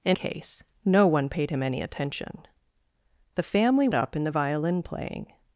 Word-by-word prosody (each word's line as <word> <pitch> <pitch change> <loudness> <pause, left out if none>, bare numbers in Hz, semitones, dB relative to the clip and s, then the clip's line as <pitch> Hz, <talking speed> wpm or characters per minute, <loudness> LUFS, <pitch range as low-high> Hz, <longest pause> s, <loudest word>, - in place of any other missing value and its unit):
In 185 0 +4
case, 185 - -3 0.2
no 195 +1 +7
one 150 -5 +3
paid 150 -1 -3
him 135 -3 -1
any 130 -1 -2
attention. 140 0 -7 0.9
The 180 - 0
family 250 - +4
up - - 0
in 150 - -1
the 155 - -1
violin 150 +4 0
playing. - - -9
160 Hz, 160 wpm, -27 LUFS, 145-185 Hz, 0.9 s, no